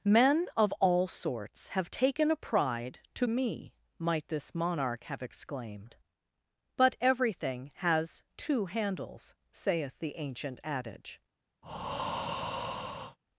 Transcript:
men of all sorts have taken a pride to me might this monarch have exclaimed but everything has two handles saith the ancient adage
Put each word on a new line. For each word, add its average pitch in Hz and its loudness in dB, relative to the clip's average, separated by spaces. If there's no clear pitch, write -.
men 269 6
of 208 4
all 180 4
sorts - -6
have 185 -2
taken 302 2
a 320 4
pride 131 0
to 247 0
me 233 -2
might 165 0
this - -4
monarch 160 0
have 139 -6
exclaimed 117 -8
but 262 6
everything 208 0
has 165 0
two 247 0
handles 170 -6
saith 165 0
the 151 -4
ancient 139 -4
adage 131 -6